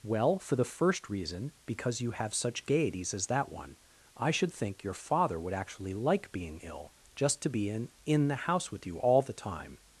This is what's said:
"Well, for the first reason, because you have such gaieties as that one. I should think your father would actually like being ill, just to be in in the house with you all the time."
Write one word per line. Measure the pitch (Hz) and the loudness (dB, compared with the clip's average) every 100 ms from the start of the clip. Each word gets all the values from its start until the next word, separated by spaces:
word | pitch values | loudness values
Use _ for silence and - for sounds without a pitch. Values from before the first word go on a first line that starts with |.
"Well, | 107 110 127 190 | 0 2 4 2
for | - | 0
the | 127 | 2
first | 123 - 175 185 - | 2 2 2 2 -4
reason, | 101 82 90 139 - - | -4 -4 -6 -8 -10 -8
because | 113 123 113 | -2 -2 0
you | 120 | -4
have | - 110 | -2 -2
such | - 120 - | 0 -2 -4
gaieties | - 147 135 92 90 | 0 2 2 -2 -4
as | 101 - | -4 0
that | 131 - | 0 0
one. | - 69 73 - - - - | -6 -12 -16 -20 -20 -20 -2
I | 135 | 0
should | 156 175 | 2 0
think | - 104 98 | 0 -4 -2
your | 98 | -6
father | 90 - 156 175 82 | -6 0 2 2 0
would | 87 | -2
actually | 95 98 - 95 | -4 -4 -6 -6
like | 95 131 196 - | 0 2 2 0
being | 95 82 80 | -8 -6 -8
ill, | 85 71 76 _ - | -10 -10 -12 _ -20
just | - 143 - | 0 0 2
to | 156 | 0
be | 120 101 | 0 0
in | 110 123 - | -2 -6 -8
in | - 151 143 | 2 4 4
the | 135 - | 2 0
house | 175 - | 0 -2
with | 101 - | -8 -8
you | 85 | 2
all | 123 131 | 6 6
the | 135 | 6
time." | - 107 78 71 - - - | -6 -6 -6 -10 -16 -20 -20